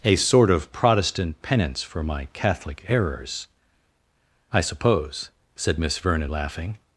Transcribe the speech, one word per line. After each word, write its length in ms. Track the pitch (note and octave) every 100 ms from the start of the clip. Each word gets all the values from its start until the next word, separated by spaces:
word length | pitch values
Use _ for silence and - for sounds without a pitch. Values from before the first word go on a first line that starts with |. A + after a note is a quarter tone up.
"A 120 | A2+
sort 340 | F#2 - B2+ A2
of 240 | E2+ -
Protestant 680 | - A#2+ G#2+ F#2+ - F2 -
penance 400 | - B2+ D#2+ C2+
for 200 | - E2+
my 240 | D#2+ D2 C2+
Catholic 540 | - G#2 F2 - C#2+ -
errors, 600 | A#2+ F2 C2 - - - _ _ _ _ _ _ _ _ _ _
I 100 | F2+
suppose," 680 | - - A#2+ G2 C2+ - - _ _ -
said 220 | - D#2
Miss 200 | D#2+ -
Vernon, 320 | F#2+ D#2+ C#2+
laughing. 500 | D2+ D2+ - F2 G#2+ _